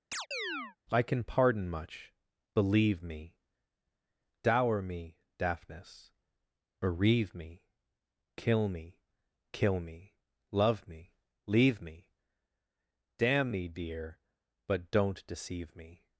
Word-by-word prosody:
I 115 +1 +5
can 125 -1 -2
pardon 110 -5 +3
much, 80 -2 -10 0.4
believe 105 -2 +4
me: 80 0 -12 1.0
Dower 115 -3 +4
me, 85 -2 -9 0.2
Daphnis, 85 -2 -6 0.7
bereave 100 +3 +3
me, 85 +1 -14 0.7
Kill 110 -2 +2
me, 85 -1 -10 0.5
kill 95 -4 +1
me, 85 +4 -15 0.3
love 105 +1 +2
me, 85 +2 -18 0.3
leave 115 +1 +5
me 80 0 -15 1.1
Damn 125 -1 +3
me, 95 -5 -4
dear, 80 -2 -9 0.5
but 90 -4 -2
don't 100 -2 +1
deceive 85 -2 -9
me! 85 0 -20
95 Hz, 95 wpm, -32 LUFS, 85-110 Hz, 1.1 s, I